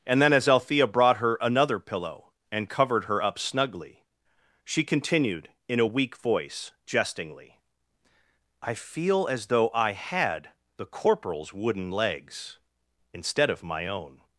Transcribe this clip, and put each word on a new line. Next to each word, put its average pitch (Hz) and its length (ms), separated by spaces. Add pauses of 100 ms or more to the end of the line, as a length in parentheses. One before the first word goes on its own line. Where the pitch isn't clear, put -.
And 127 160
then, 147 120
as 135 140
Althea 139 400
brought 120 300
her 117 240
another 123 380
pillow, 87 520 (200)
and 107 180
covered 123 360
her 104 160
up 101 180
snugly, 120 640 (640)
she - 180
continued 139 680 (180)
in 123 120
a 113 60
weak 120 320
voice, 90 560 (140)
jestingly, 78 720 (1000)
"I 120 120
feel 185 540
as 123 200
though 117 260
I 113 180
had 98 580 (280)
the 98 80
corporal's 87 680
wooden 98 380
legs, 92 640 (560)
instead 143 360
of 87 120
my 82 240
own. 80 360 (160)